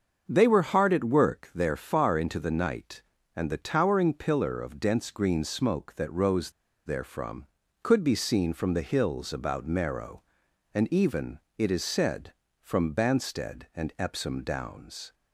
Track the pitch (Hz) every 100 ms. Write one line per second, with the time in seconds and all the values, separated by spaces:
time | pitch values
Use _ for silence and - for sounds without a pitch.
0 | _ _ - 143 233 208 160 196 196 175
1 | 117 147 110 - - 85 85 73 - 160
2 | 131 82 82 85 80 80 87 58 - -
3 | _ _ _ - 80 76 - 156 185 196
4 | 175 147 - 147 80 62 64 71 104 113
5 | - - 98 85 78 - 123 80 - -
6 | 78 85 98 92 80 _ _ _ - 69
7 | - - 58 64 - _ _ _ - 226
8 | 151 110 - 107 85 78 95 87 78 139
9 | 101 65 - 69 73 67 69 90 80 64
10 | 55 - _ _ _ _ _ 107 110 180
11 | 185 80 62 65 _ - 107 90 - -
12 | 139 58 - _ _ _ - 98 82 76
13 | 117 131 - - 57 - - - 80 -
14 | 92 - 73 65 65 69 60 50 55 -
15 | - _ _